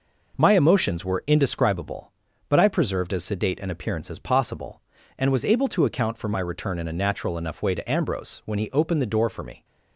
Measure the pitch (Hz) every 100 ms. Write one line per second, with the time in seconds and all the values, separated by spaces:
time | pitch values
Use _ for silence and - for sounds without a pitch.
0 | _ _ _ - 160 208 143 190 - 85
1 | 92 92 - 151 135 - 117 87 76 -
2 | - _ _ _ _ 143 202 196 113 95
3 | 90 95 - 92 98 90 95 87 - 85
4 | - 82 - 131 127 78 - - _ _
5 | _ - 135 135 143 226 262 - 131 -
6 | 113 117 104 104 90 85 101 87 82 82
7 | 101 101 104 85 82 - 104 90 - 151
8 | 123 60 - - - 104 107 139 160 160
9 | 117 107 113 - 64 - _ _ _